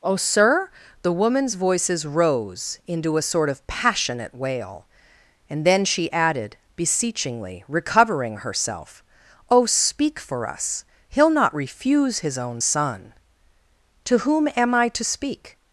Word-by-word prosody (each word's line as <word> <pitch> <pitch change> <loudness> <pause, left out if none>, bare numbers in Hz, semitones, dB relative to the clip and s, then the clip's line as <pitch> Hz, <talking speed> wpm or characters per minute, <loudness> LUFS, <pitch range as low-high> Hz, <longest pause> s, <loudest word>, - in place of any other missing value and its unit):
Oh, 190 - 0
sir!" 220 - +4 0.3
the 175 -1 +1
woman's 235 +5 +1
voices 180 -3 0
rose 145 - -1
into 165 -2 -2
a - - +1
sort 155 -1 0
of 135 0 -7
passionate 125 - -1
wail. 125 -7 -7 0.6
And 150 +1 -6
then 190 +2 +5
she 180 -4 0
added, 160 -10 -1 0.2
beseechingly, 130 - -2
recovering 160 - +2
herself, 105 - -5 0.5
"Oh, 245 0 +6
speak 295 +6 +2
for - - -7
us; - - -4 0.2
he'll 300 +3 +5
not 290 - +3
refuse 255 - 0
his 150 -6 -5
own 120 -1 -7
son" 135 -6 -1 0.9
"To 245 -1 +3
whom 300 +4 +1
am 245 0 +2
I 240 -1 +4
to 235 - -5
speak? 275 +5 -5
170 Hz, 135 wpm, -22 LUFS, -, 0.9 s, Oh